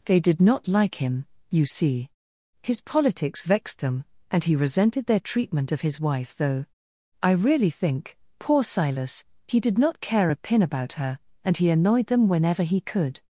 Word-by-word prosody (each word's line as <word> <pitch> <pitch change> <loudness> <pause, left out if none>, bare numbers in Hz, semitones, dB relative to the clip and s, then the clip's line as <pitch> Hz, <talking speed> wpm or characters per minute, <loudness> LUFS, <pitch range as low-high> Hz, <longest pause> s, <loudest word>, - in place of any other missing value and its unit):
They 185 -3 +5
did 170 0 +2
not 215 +4 +5
like 205 +1 +2
him, 130 0 -4 0.2
you 165 -6 +2
see. 135 -4 +1 0.5
His 240 -1 -1
politics 235 - 0
vexed 200 +5 0
them; 130 -1 -4 0.2
and 180 -3 +1
he 165 -1 +2
resented 195 - +2
their 225 -3 +3
treatment 165 - -3
of 150 -4 -2
his 155 -2 -1
wife 135 -5 -3
though 140 -3 -2 0.6
I 185 - +5
really 215 - +3
think, 150 +1 -4 0.2
poor 295 -2 +2
Silas, 135 - -1 0.2
he 240 - +2
did 230 -3 0
not 305 +6 +2
care 205 -6 +1
a 150 - +1
pin 215 +8 +1
about 135 -6 -3
her 135 -3 -5 0.2
and 185 -2 +1
he 175 -1 +2
annoyed 205 +8 +3
them 240 -4 +4
whenever 175 +1 +1
he 185 +3 0
could. 160 -9 -4
175 Hz, 180 wpm, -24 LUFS, 145-215 Hz, 0.6 s, They